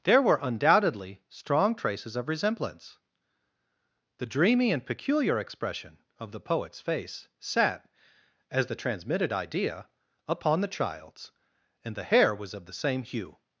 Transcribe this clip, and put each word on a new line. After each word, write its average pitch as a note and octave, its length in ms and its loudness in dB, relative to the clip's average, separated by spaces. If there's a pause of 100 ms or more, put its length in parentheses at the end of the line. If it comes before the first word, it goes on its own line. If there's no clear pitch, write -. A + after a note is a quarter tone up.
There B3 180 6
were G3 200 4
undoubtedly B2+ 880 2
strong F#3 460 0
traces G#2+ 400 -4
of B2 120 -4
resemblance; D#3 720 -4 (1200)
the B2+ 80 -4
dreamy A3 460 4
and C#3 140 0
peculiar G#3 540 0
expression F#2 600 -8 (200)
of G#2+ 120 -10
the G#2+ 80 -10
poet's C3+ 420 -4
face - 480 -6 (100)
sat, D#3 500 0 (600)
as C3 180 0
the - 80 -4
transmitted B2 560 -2
idea, G2 560 -4 (400)
upon D#3+ 340 0
the G3+ 60 -2
child's, D#2 640 -6 (520)
and A2 120 -6
the G2+ 80 -8
hair G3 300 4
was G2+ 200 -8
of F#2+ 120 -12
the F#2+ 80 -16
same C3 300 -2
hue. G#2 340 -8 (240)